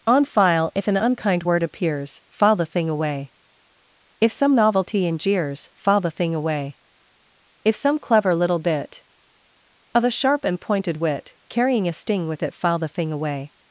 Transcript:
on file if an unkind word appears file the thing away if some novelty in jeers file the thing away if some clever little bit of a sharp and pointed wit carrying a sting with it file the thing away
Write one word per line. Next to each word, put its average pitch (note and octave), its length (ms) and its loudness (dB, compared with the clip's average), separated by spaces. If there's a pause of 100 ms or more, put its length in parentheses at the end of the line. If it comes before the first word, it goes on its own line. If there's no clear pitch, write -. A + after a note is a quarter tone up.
on C4+ 180 4
file E3+ 480 2
if - 140 -2
an G3 100 2
unkind G3 480 0
word E3+ 220 0
appears D3+ 640 -4
file G#3+ 260 2
the F3 120 -2
thing E3 200 -2
away D3+ 460 -4 (880)
if A3+ 100 4
some C#4 240 2
novelty G3+ 520 2
in E3 100 0
jeers D#3 560 -2
file G3+ 280 0
the F3 100 -2
thing E3 240 -2
away D3 420 -4 (880)
if G#3+ 100 4
some D4 240 0
clever G3+ 360 2
little F3 240 0
bit D#3 460 -4 (920)
of A#3 100 2
a B3 60 0
sharp C#4 340 0
and F3+ 160 -2
pointed F#3+ 380 -2
wit D3+ 360 -4 (140)
carrying A#3+ 400 0
a E3 60 -4
sting F#3 340 -2
with D#3 140 -4
it D#3 100 -4
file E3+ 260 -2
the D#3+ 100 -4
thing D#3+ 220 -4
away D3 440 -6 (160)